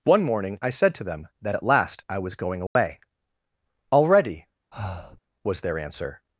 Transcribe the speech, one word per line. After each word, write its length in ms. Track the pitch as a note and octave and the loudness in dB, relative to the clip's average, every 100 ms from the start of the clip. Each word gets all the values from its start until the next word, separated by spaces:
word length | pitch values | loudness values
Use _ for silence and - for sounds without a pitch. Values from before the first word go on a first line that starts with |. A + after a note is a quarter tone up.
One 200 | - G3+ | 6 4
morning 360 | D#3+ A2 F#2+ G2+ | 4 0 -4 -4
I 80 | B2+ | -6
said 260 | B2+ G3 | 2 0
to 80 | - | 2
them 240 | F#2+ D#2 - _ | -8 -8 -12 _
that 160 | G#2 | -6
at 100 | G2+ | -2
last 400 | G#2+ C3+ F2 - - | 2 2 2 -8 -8
I 80 | G2 | -6
was 160 | F#2 | -6
going 260 | - F2+ F#2 | -6 -6 -4
away. 400 | F2+ B2+ F#2 - _ _ _ _ _ _ _ _ _ | -2 0 0 -6 _ _ _ _ _ _ _ _ _
"Already!" 560 | C#3 D#3 G3 B2+ D#2 _ _ _ - G2+ F2 - - _ _ | 2 6 4 4 -8 _ _ _ -10 -8 -8 -14 -20 _ _
was 200 | G#2 F#2 | -4 -2
their 160 | F2+ D#2+ | -4 -4
answer. 420 | D2 - C#2+ - _ | -6 -6 -8 -10 _